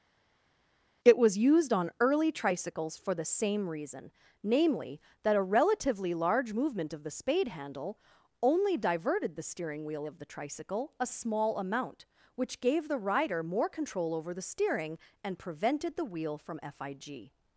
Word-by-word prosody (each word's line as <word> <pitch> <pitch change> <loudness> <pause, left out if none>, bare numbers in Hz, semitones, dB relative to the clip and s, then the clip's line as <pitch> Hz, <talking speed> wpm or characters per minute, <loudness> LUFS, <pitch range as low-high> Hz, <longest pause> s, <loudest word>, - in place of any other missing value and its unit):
It 480 -2 +12
was 220 -4 +6
used 280 +3 +6
on 175 -5 +1
early 295 +6 +4
tricycles 175 - -2
for 195 - -3
the 165 -3 -5
same 205 +1 0
reason, 150 -4 -10 0.3
namely, 235 - +1 0.2
that 215 -1 +4
a 200 - +4
relatively 210 - +2
large 215 +8 +1
movement 215 - -2
of 155 -2 -10
the 155 - -8
spade 310 - 0
handle 140 +8 -9 0.4
only 345 +9 +4
diverted 175 - 0
the. 160 - -9
steering 155 -3 -7
wheel 150 -1 -6
of 150 - -12
the 145 - -12
tricycle 185 - -7
a 250 - +1
small 220 -1 -1
amount, 205 +6 -3 0.3
which 255 +1 -4
gave 300 +6 +2
the 290 -3 -1
rider 200 - 0
more 190 - 0
control 190 - -4
over 165 +2 -5
the 190 - -9
steering 180 - -2 0.3
and 185 -3 -5
prevented 245 - -2
the 345 - -2
wheel 160 - -6
from 160 0 -11
F 145 - -13
I 140 +1 -7
G. 140 +1 -14
200 Hz, 165 wpm, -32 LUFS, 160-265 Hz, 0.4 s, It